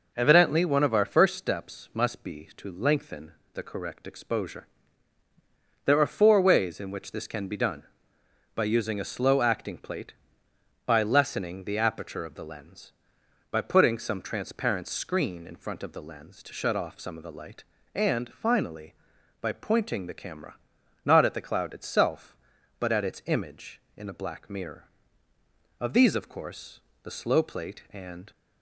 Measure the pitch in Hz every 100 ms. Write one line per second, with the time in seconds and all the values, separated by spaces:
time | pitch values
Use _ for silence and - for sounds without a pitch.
0 | _ - 123 165 170 156 175 139 143 110
1 | 98 156 185 - - 87 - - - 113
2 | 120 - 95 76 78 - 101 87 127 151
3 | - 76 80 - _ - - 98 87 -
4 | - - - 113 92 82 - _ _ _
5 | _ _ _ _ _ _ _ _ - 147
6 | 143 - 214 208 185 147 92 - 98 98
7 | - 110 - 110 98 101 117 73 - _
8 | _ _ _ _ _ - 107 113 107 104
9 | 98 - 131 139 120 113 - 87 - 87
10 | - _ _ _ _ _ _ _ - 113
11 | 107 135 139 - 90 92 92 104 113 107
12 | - 92 82 80 78 76 73 - - _
13 | _ _ _ _ _ 110 - 190 139 117
14 | - 98 - 107 95 - 127 95 90 -
15 | - 185 123 87 85 - - 98 92 85
16 | 78 76 82 101 - - 127 101 85 -
17 | 92 82 82 76 80 - - _ _ -
18 | 208 120 120 - 220 240 104 80 78 _
19 | _ _ _ _ 110 - - 233 226 107
20 | 87 - 90 78 80 - _ _ _ _
21 | 139 160 120 113 - 101 87 87 - 220
22 | 123 80 - _ _ _ _ _ 117 110
23 | 98 - - 143 80 71 - - _ -
24 | 101 87 95 80 - 98 85 73 - _
25 | _ _ _ _ _ _ _ _ 120 175
26 | 247 120 - 95 80 - - - _ _
27 | - - 117 139 156 - 85 - - 104
28 | 92 87 101 _ _ _